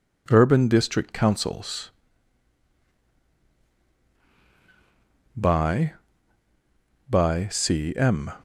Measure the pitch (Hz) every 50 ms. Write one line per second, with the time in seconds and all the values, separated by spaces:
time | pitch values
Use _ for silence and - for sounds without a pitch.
0 | _ _ _ _ _ - 123 110 123 143 139 131 131 117 113 113 - - - 110
1 | - - - - 117 110 101 - - - - - - - - - - - _ _
2 | _ _ _ _ _ _ _ _ _ _ _ _ _ _ _ _ _ _ _ _
3 | _ _ _ _ _ _ _ _ _ _ _ _ _ _ _ _ _ _ _ _
4 | _ _ _ _ _ _ _ _ _ _ _ _ _ _ _ _ _ _ _ _
5 | _ _ _ _ _ _ _ 117 104 90 85 80 80 78 87 127 165 151 - -
6 | _ _ _ _ _ _ _ _ _ _ _ _ _ _ _ _ _ _ _ _
7 | _ - 110 92 85 82 82 85 95 104 - - - - 90 78 76 82 - -
8 | 135 131 101 73 71 - - -